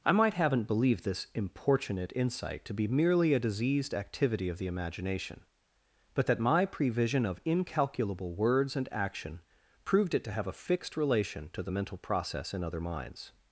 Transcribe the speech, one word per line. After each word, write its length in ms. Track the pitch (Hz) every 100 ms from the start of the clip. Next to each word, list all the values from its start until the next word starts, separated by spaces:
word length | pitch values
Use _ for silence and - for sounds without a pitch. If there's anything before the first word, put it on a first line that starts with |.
I 80 | -
might 220 | 196 220
haven't 300 | 175 156 131
believed 400 | 107 110 127 107
this 240 | - - -
importunate 760 | - 98 - - 135 - 95 90
insight 500 | - 127 - 80 78
to 80 | -
be 140 | 101 107
merely 460 | 131 170 180 165
a 60 | 131
diseased 540 | 113 101 123 143 135
activity 560 | 98 101 - 131 107 92
of 80 | 85
the 100 | 92
imagination, 800 | 90 85 85 92 95 - - - _ _ _ _ _ _
but 120 | -
that 140 | 131 117
my 260 | 117 160
prevision 600 | 190 - 135 113 117 131
of 160 | 110 87
incalculable 880 | 160 175 180 - 139 - 104 95 92
words 420 | 87 113 127 139
and 140 | 135 131
action 500 | 107 98 - 80 82 _ _ _ _
proved 300 | - 196 196
it 80 | 139
to 80 | 113
have 180 | 104 98
a 60 |
fixed 420 | - - 175 - -
relation 540 | 147 117 101 - 78
to 100 | -
the 100 | 92
mental 280 | 95 95 92
process 560 | - 98 - 71 -
in 80 | 95
other 180 | 85 82
minds. 520 | 85 80 60 58 - _ _